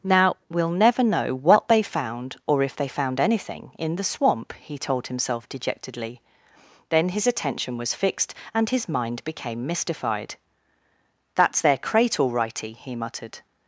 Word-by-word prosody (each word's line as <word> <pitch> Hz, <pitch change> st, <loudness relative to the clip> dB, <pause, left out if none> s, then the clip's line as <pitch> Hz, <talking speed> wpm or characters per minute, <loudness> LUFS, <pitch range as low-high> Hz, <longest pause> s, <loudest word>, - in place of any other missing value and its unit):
"Now 185 Hz, -1 st, +5 dB
we'll 170 Hz, 0 st, 0 dB
never 230 Hz, +8 st, +5 dB
know 215 Hz, -, +1 dB
what 160 Hz, +11 st, +6 dB
they 225 Hz, -1 st, +6 dB
found, 125 Hz, -, -5 dB
or 140 Hz, -2 st, +3 dB
if 135 Hz, -, -3 dB
they 140 Hz, -, -2 dB
found 130 Hz, -1 st, -3 dB
anything 225 Hz, +7 st, -1 dB
in 160 Hz, +1 st, -3 dB
the 200 Hz, -, -4 dB
swamp," 185 Hz, -, +1 dB
he 145 Hz, -2 st, -11 dB
told 130 Hz, -4 st, -2 dB
himself 125 Hz, -2 st, -3 dB
dejectedly. 120 Hz, -2 st, -6 dB, 0.7 s
Then 160 Hz, +2 st, +3 dB
his 210 Hz, +5 st, -1 dB
attention 140 Hz, -, -1 dB
was 120 Hz, 0 st, -1 dB
fixed 195 Hz, -1 st, 0 dB, 0.2 s
and 225 Hz, 0 st, +1 dB
his 255 Hz, -4 st, -1 dB
mind 120 Hz, -5 st, -3 dB
became 125 Hz, -6 st, -6 dB
mystified. 155 Hz, -11 st, -3 dB, 1.0 s
"That's -, -, +4 dB
their 140 Hz, -2 st, +5 dB
crate, 225 Hz, -, +2 dB
all 130 Hz, -, +3 dB
righty," 115 Hz, -2 st, -3 dB
he 125 Hz, +2 st, -10 dB
muttered. 115 Hz, -1 st, -8 dB
140 Hz, 160 wpm, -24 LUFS, 120-185 Hz, 1.0 s, what